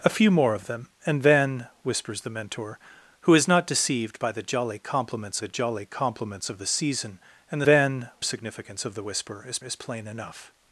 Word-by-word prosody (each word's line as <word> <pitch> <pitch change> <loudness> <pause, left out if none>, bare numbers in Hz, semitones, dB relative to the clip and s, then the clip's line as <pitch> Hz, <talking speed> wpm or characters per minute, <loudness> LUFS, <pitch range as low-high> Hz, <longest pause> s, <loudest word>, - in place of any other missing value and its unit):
"A - - +7
few 220 -2 +5
more 150 - +5
of 95 -2 -10
them, 120 +5 -8 0.2
and 155 -5 +1
then" 140 -4 +5 0.2
whispers 115 -5 -3
the 125 - -9
mentor, 110 0 -9 0.4
who 170 - +8
is 155 - +6
not 175 -1 +5
deceived 115 -6 +1
by 120 - -2
the 110 0 -8
jolly 120 -4 -3
compliments 115 -6 -4
the 105 - -4
jolly 110 -1 -4
compliments 115 -6 -5
of 115 -4 -10
the 100 - -9
season, 120 - -1 0.3
and 155 - -4
the 140 - -1
then 140 -4 +5
significance - - -5
of - - -9
the - - -8
whisper - - -6
is - - -3
is - - -5
plain 110 -3 -10
enough. 110 0 -13
120 Hz, 195 wpm, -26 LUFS, 110-140 Hz, 0.4 s, who